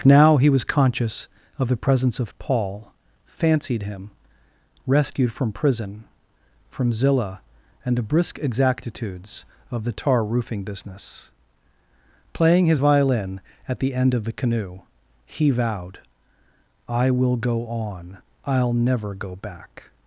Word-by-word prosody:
Now 145 +3 +9
he 140 +3 +6
was 135 -3 +3
conscious 125 -5 +1 0.3
of 130 - +1
the 125 0 +1
presence 130 0 +1
of 120 -4 -5
Paul, 105 -4 -3 0.4
fancied 155 -8 0
him 100 0 -9 0.8
(rescued 135 -2 +2
from 115 -1 -3
prison, 110 -3 -2 0.7
from 120 -2 0
Zilla 115 -5 +1 0.4
and 125 -1 +1
the 120 - -1
brisk 160 +11 0
exactitudes 120 - -2 0.2
of 120 -2 -5
the 120 - -2
tar 120 +1 +1
roofing 115 -2 -3
business) 100 0 -7 1.0
playing 170 +2 +5
his 160 -4 +3
violin 130 -9 +2 0.3
at 130 - -4
the 135 0 0
end 130 0 +2
of 120 - 0
the 115 +1 -5
canoe. 110 -7 -3 0.4
He 150 -2 +1
vowed, 110 -8 -2 0.9
"I 120 +2 +2
will 125 0 +2
go 120 0 -2
on! 100 -6 -7 0.3
I'll 125 -3 +1
never 120 -4 0
go 95 -1 -8
back! 90 -1 -14
120 Hz, 130 wpm, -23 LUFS, 105-135 Hz, 1.0 s, Now